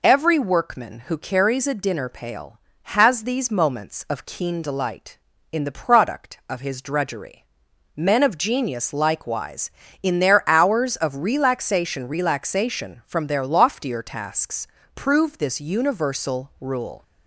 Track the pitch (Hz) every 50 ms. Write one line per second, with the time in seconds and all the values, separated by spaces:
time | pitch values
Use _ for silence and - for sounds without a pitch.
0 | - 208 254 277 302 339 330 302 240 185 185 170 160 - - 127 120 - - 117
1 | - - 170 151 - - 196 185 196 214 247 269 240 285 262 202 - 196 180 151
2 | 131 123 - - - 120 110 85 73 69 - _ _ _ _ _ _ - - 208
3 | 214 240 254 220 220 247 254 262 254 - 214 190 165 147 131 113 101 - - -
4 | - - 143 - - - - - 180 175 175 170 160 151 135 139 131 117 98 -
5 | _ - - _ _ _ _ _ _ _ - 160 147 143 143 - - - 240 226
6 | 185 - - - - _ - _ _ - 127 117 131 139 135 127 _ - 143 147
7 | 139 - 123 107 92 50 50 _ _ _ _ _ _ _ _ _ _ _ _ 147
8 | 165 185 208 247 285 262 180 151 - 202 240 269 262 185 127 120 - - - 143
9 | 151 156 160 160 - 120 113 110 78 76 71 - - - _ _ - - - _
10 | - 190 175 175 180 190 202 202 - - 160 160 170 196 214 233 254 254 220 -
11 | 165 151 135 139 151 208 254 294 294 254 254 254 - - 208 180 175 - - 139
12 | 123 123 151 170 180 170 147 139 - - - 190 220 247 - - 123 95 87 120
13 | _ _ - 170 151 143 147 139 131 135 151 175 226 277 - - - 135 120 117
14 | - - - - 104 98 - - - - - - - _ _ _ _ _ _ -
15 | - 269 285 302 320 302 - _ 156 131 - - 147 151 180 220 262 285 254 165
16 | 156 139 131 - - 139 131 127 135 - _ _ 135 131 135 123 117 92 64 -
17 | _ _ _ _ _